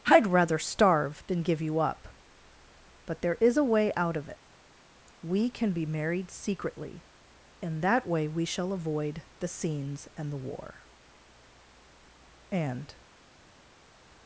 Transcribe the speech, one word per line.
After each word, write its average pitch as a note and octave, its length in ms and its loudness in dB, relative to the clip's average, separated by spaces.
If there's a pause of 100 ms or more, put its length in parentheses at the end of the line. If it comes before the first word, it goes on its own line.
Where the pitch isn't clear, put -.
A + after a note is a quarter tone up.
I'd D4+ 200 8
rather F3 300 4
starve D#3 680 2
than F3 160 -2
give D#3+ 180 0
you D#3 180 0
up. - 300 -2 (960)
But - 160 -6
there F3 180 0
is A#3 180 6
a D4+ 60 4
way G#3+ 320 4
out E3+ 220 -2
of D3 120 -6
it. - 120 -14 (800)
We G3 280 0
can A3+ 220 -2
be E3 140 -2
married D#3+ 460 -4
secretly. - 760 -8 (560)
In D#3+ 200 -4
that G#3 260 2
way D#3+ 200 0
we E3 180 -2
shall F3+ 260 -4
avoid D#3 520 -4 (180)
the F3+ 60 -4
scenes C#3+ 600 -6 (100)
and D3 140 -6
the D3 60 -6
war." - 480 -12 (1700)
"And C#3+ 440 -4 (1300)